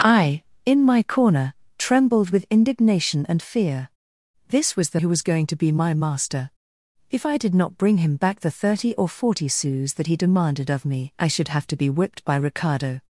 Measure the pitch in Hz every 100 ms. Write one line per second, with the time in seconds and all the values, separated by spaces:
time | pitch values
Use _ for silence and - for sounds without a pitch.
0 | 220 233 151 147 _ - - 277 269 240
1 | - - 240 147 135 - - - - 254
2 | 262 226 185 190 - 214 233 254 220 190
3 | - 147 143 170 - 240 185 135 131 _
4 | _ _ _ _ _ 269 311 - 165 170
5 | 170 170 - 165 156 156 160 156 165 156
6 | 156 139 - 139 135 _ _ _ _ _
7 | _ 254 302 294 214 180 170 - 202 202
8 | 160 143 190 196 160 - 208 208 240 220
9 | 175 - 240 196 143 - 143 135 135 -
10 | 156 165 180 185 165 143 135 139 143 135
11 | 131 - 165 - 156 147 - 147 139 143
12 | 190 - - 143 143 - 165 139 135 131
13 | _